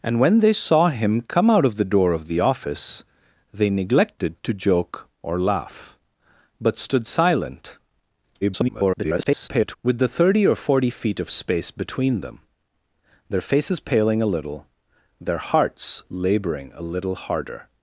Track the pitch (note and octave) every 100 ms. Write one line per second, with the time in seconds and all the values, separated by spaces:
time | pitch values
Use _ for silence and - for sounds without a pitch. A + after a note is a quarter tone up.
0 | A2+ A#2 C#3 A3 G#3+ G#3+ - D#3+ E3+ B2
1 | G#2+ A2 - F3 A3 G#3+ C3+ G#2 G2 G2+
2 | F2+ E2 D#2+ E2+ G#2 C3 C#2+ D2 - -
3 | - _ _ _ _ G2 G#2 G2 F#2+ C3
4 | G#3 _ F2 D#2+ - G2+ G2+ F2+ F2 -
5 | - _ - F2+ F#2 F#2+ B1 - - _
6 | _ _ _ _ _ _ A2 - - C3
7 | A2+ - F3 C#3+ C#2 C2+ - - _ _
8 | _ _ _ _ G2+ G2 B2 - G2 F#2
9 | D#2+ E2 - C#3+ - B2 G#2+ - B2 A#2+
10 | B2+ - F3 G#3 F#3+ A2 - C3+ B2+ -
11 | A2+ F#2+ E2+ - - F2 - - F#2+ -
12 | C3 A2+ C#2 A1 _ _ _ _ _ _
13 | _ _ _ F#2+ - C#3 - F3+ - A#2+
14 | G#2+ A2 A2 E2+ D2 D2+ - _ _ _
15 | _ _ F2+ E2+ - D#3 A#2+ - - -
16 | _ F2+ F#2 G#2 F#2+ D2+ C2+ C#2+ E2+ F2
17 | F#2 F#2 - E2 B1 A#1+ - _